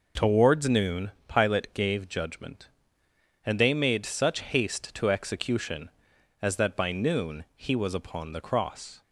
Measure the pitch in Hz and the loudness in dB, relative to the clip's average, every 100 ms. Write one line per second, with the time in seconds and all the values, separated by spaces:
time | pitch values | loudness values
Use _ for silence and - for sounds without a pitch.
0 | _ - 110 107 123 156 143 117 95 87 | _ 0 4 6 6 6 2 2 2 -2
1 | 98 - - 120 107 104 - - 101 101 | -6 -10 0 2 4 2 -2 -2 0 0
2 | 95 - 82 - 82 - - _ _ _ | -4 -6 -6 -8 -14 -14 -20 _ _ _
3 | _ _ _ _ - 107 120 147 143 110 | _ _ _ _ -4 4 4 4 2 0
4 | 104 - 147 - - 139 104 - - - | -4 -2 -2 -2 -2 -2 -2 -6 -12 -2
5 | 107 98 - 101 - 117 - 78 85 _ | 0 0 -2 -6 -2 -2 -2 -8 -10 _
6 | _ _ _ _ 101 92 104 - 90 90 | _ _ _ _ -4 0 -2 0 -2 0
7 | 131 160 82 76 - _ - 127 98 92 | 0 0 -4 -8 -14 _ -4 -2 0 -4
8 | - 85 80 80 - 120 87 - - - | -6 -10 -8 -10 -2 -2 -2 -8 -18 -18
9 | _ | _